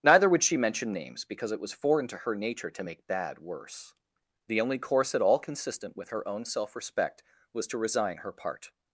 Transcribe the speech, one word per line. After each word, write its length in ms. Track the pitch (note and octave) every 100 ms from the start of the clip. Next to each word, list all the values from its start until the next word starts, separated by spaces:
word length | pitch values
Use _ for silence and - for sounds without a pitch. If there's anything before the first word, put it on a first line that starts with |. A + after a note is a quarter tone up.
Neither 260 | D3 F#3 G3
would 140 | E3+
she 140 | - D#3
mention 340 | A2+ A2 A2+
names, 340 | F#2 B1+ A#1+
because 260 | - G#2 A2
it 80 | A2
was 140 | G2+
foreign 340 | - C#3+ D3+ B2
to 100 | F#2+
her 180 | B2
nature 360 | G#2 A2 A#2+ F2+
to 120 | -
make 240 | E2+ D#2+ _
bad 320 | F#2+ E2 D#2
worse. 560 | D#2+ D#2 - - - _ _ _ _ _ _
The 140 | A2
only 160 | A#2+ C3
course 360 | - C3 C3
at 80 | C3
all 160 | G2 C3+
consistent 580 | - D3 - - - -
with 140 | F2+
her 160 | A2 -
own 200 | G2+ A#2
self 280 | A#2 G#2
respect 480 | A#2 - - D#2+ - _ _ _
was 160 | A#2 -
to 100 | A#2+
resign 400 | A2 B2 G#2 D#2+
her 140 | G2
part. 400 | - E2 C2 - _ _